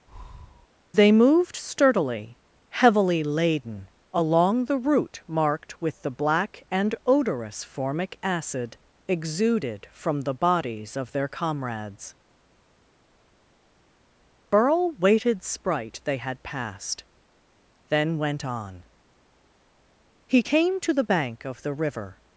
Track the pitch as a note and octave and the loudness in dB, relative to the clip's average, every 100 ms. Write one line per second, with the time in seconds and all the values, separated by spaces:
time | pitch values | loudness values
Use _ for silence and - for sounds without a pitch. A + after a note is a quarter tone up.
0 | _ - - - - - _ _ _ - | _ -20 -18 -18 -20 -20 _ _ _ 6
1 | G#3 A3 B3 E4 F4+ - - - C4+ A3 | 8 8 8 6 2 -6 -12 2 2 4
2 | C3+ A2+ A2 - _ _ _ - B3 G#3+ | -2 -4 -10 -18 _ _ _ 4 6 6
3 | F#3 E3+ D3 D3+ E3+ D#3 A#2 G#2 F#2+ _ | 2 2 0 0 0 0 -4 -12 -14 _
4 | _ F3+ D#3+ E3 F3+ A#3+ A#3+ C#4 B3+ D4 | _ -2 2 4 4 2 0 -2 2 2
5 | - - - D#3+ D#3 D3 - - E3 - | 0 -10 -6 0 0 -2 -8 -6 -6 -4
6 | C#3+ B2 D3+ D#3+ G3+ - - F#3+ G#3 - | -8 -2 0 0 -2 -10 -6 -2 -2 -2
7 | - C#4 A#3+ C3 A2 - - - C3+ D3+ | 2 2 2 -4 -8 -12 -12 -6 -4 -4
8 | F#3 - F#3+ F3 - C3+ A#2+ - _ _ | -6 -6 -4 -4 -4 -8 -8 -12 _ _
9 | - F3 D#3+ D#3 A3+ A3+ C3 G#2 - - | -6 -4 -4 -2 0 0 -2 -8 -14 -8
10 | E3+ D3 C#3 C3 F3 F3 C#3 A2 G#2+ C3+ | -4 -2 -4 0 0 0 -2 -8 -8 -8
11 | B2+ C#3+ C#3 - E3 D3 B2+ A2+ G#2+ G2+ | -4 -4 -4 -4 -4 -4 -6 -6 -8 -12
12 | - _ _ _ _ _ _ _ _ _ | -20 _ _ _ _ _ _ _ _ _
13 | _ _ _ _ _ _ _ _ _ _ | _ _ _ _ _ _ _ _ _ _
14 | _ _ _ _ _ G#3 B3 E4 F4+ B3+ | _ _ _ _ _ 4 4 2 0 0
15 | F#3+ G#3+ A#3+ G3+ - - F#3+ D3 A2+ - | 2 4 2 -2 -6 -6 -4 -4 -6 -8
16 | - C3+ B2+ C3 - C#3 A#2 F#2+ - - | -6 -4 -6 -10 -10 -8 -8 -10 -12 -12
17 | _ _ _ _ _ _ _ _ _ D3+ | _ _ _ _ _ _ _ _ _ 0
18 | D#3 D#3+ D3 C#3+ C3+ A#2+ G2+ F#2 - _ | 0 -2 -4 -4 -6 -8 -8 -14 -20 _
19 | _ _ _ _ _ _ _ _ _ _ | _ _ _ _ _ _ _ _ _ _
20 | _ _ _ B3+ - D4+ E4+ F#4+ - C#4 | _ _ _ 2 4 2 2 0 0 -2
21 | A3+ F3+ C3 A#2 C3+ B2+ D3+ C#3 D#3 B2 | 2 0 0 -6 -12 -8 -8 -4 -4 -4
22 | G2 G2 _ | -12 -16 _